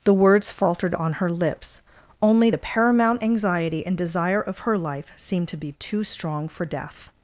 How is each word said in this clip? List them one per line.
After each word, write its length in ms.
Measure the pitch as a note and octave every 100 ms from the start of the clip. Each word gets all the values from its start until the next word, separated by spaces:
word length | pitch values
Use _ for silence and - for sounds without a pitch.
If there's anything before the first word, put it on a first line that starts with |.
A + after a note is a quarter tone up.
The 100 | -
words 380 | G3 F#3+ G#3 -
faltered 440 | - F#3 F3 F3+
on 200 | E3+ D#3+
her 160 | D3 F3+
lips, 520 | E3+ E3 - - - _ - _ _
only 300 | G#3+ A3+ A#3
the 100 | -
paramount 640 | - A3+ A#3+ A#3+ A3+ A#3+
anxiety 600 | A3 A#3 G3+ F3 E3 D#3+ F3
and 100 | F3+
desire 440 | F3 F3 E3+ G3+
of 200 | G3+ F#3+
her 160 | - G#3
life 360 | D#3+ C#3+ - -
seemed 320 | - F#3 E3+
to 80 | D#3
be 160 | D3
too 300 | - - G#3
strong 460 | G#3+ - E3 D3+ D#3+
for 160 | -
death. 460 | E3+ C#3+ C#3+ - - _